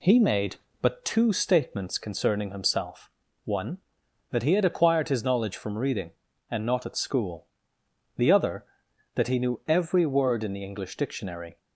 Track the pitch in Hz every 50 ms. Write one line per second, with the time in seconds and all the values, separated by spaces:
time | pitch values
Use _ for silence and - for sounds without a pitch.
0 | - 175 226 254 220 143 107 101 101 98 - - _ _ _ _ - 123 - -
1 | _ - - 226 233 233 190 - - - 190 160 135 - - 101 95 92 - -
2 | - 107 98 - - 117 107 104 104 98 98 98 92 - - 104 90 87 - -
3 | - _ _ _ _ _ _ _ _ 117 104 95 95 117 180 - _ _ _ _
4 | _ _ _ _ _ _ - 117 113 139 180 208 196 175 - - 175 165 165 165
5 | 151 - 139 120 104 131 127 120 113 104 - - - 113 104 107 127 139 127 104
6 | 87 85 _ _ _ _ _ _ _ _ 120 110 107 117 123 120 - 117 - -
7 | - - - 127 107 92 85 82 _ _ _ _ _ _ _ _ _ _ _ _
8 | _ _ _ - 123 131 190 196 127 92 87 101 - _ _ _ _ _ _ _
9 | _ _ _ - 117 117 127 123 123 123 123 - _ - 156 175 170 - - 180
10 | 170 147 135 139 135 131 120 110 110 101 98 98 98 98 98 98 95 - - -
11 | 147 - - - 101 92 87 85 85 85 87 _ _ _ _